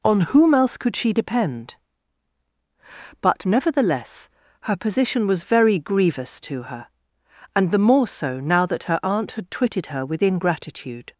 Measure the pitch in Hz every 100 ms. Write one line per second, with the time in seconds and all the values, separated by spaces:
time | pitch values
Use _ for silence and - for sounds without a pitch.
0 | 220 208 170 285 330 277 262 - 247 -
1 | 233 214 - 240 180 120 117 - _ _
2 | _ _ _ _ _ _ _ _ - -
3 | - - 185 - 185 220 330 294 220 131
4 | - - - _ _ _ - 196 220 196
5 | 262 247 202 185 - 233 220 190 143 196
6 | 185 143 123 - - 135 120 120 - _
7 | _ _ _ _ - 196 185 202 208 269
8 | 240 - 143 131 143 175 180 - - 165
9 | 180 208 208 - 180 - 247 196 - 139
10 | 131 160 196 185 175 160 - - 131 120
11 | -